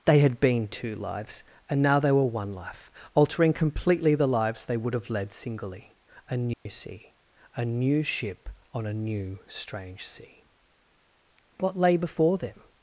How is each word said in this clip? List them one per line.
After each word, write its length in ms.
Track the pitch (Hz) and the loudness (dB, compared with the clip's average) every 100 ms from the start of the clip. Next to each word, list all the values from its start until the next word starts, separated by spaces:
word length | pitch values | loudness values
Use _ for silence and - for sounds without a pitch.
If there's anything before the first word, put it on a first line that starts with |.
They 140 | - 147 | 6 6
had 200 | 143 120 | 6 4
been 280 | 131 120 104 | 2 2 -2
two 280 | - 120 | -6 -8
lives, 480 | 104 95 95 - - - - - | -6 -6 -8 -10 -14 -16 -20 -4
and 100 | 139 | 2
now 200 | 139 143 | 4 4
they 120 | 143 | 4
were 140 | 139 | 4
one 280 | 131 113 101 | 2 -2 -6
life, 360 | 95 87 - - - - | -8 -12 -14 -20 -20 -2
altering 400 | - 147 - 165 | 2 2 4 2
completely 640 | 151 156 - - 175 160 | 4 0 0 0 2 4
the 120 | 147 139 | 4 2
lives 380 | 120 110 113 | 2 0 -2
they 120 | - 117 | -4 -4
would 180 | 117 | -2
have 160 | 117 - | -4 -4
led 200 | 110 98 | -4 -4
singly: 640 | - 123 110 101 95 - _ _ - - | -8 -10 -8 -10 -12 -18 _ _ -20 -8
a 80 | |
new 360 | 127 120 117 101 | -4 -2 -4 -8
sea, 420 | - - 101 - _ _ _ _ | -10 -10 -14 -20 _ _ _ _
a 100 | - | -6
new 360 | 120 120 127 147 | -4 0 2 2
ship 480 | 151 - 110 90 - - _ | 0 -4 -6 -8 -14 -14 _
on 140 | 120 107 | -6 -4
a 80 | |
new, 480 | 110 110 104 95 95 | -4 -4 -4 -6 -10
strange 640 | - - - 101 92 95 - | -14 -14 -10 -12 -12 -12 -10
sea. 380 | - 117 _ _ _ _ _ _ _ _ _ _ _ _ - | -10 -12 _ _ _ _ _ _ _ _ _ _ _ _ -4
What 180 | 190 185 | -4 2
lay 200 | 180 180 | 2 2
before 420 | 170 - 160 190 | 0 2 2 2
them? 240 | 101 - _ _ | -6 -12 _ _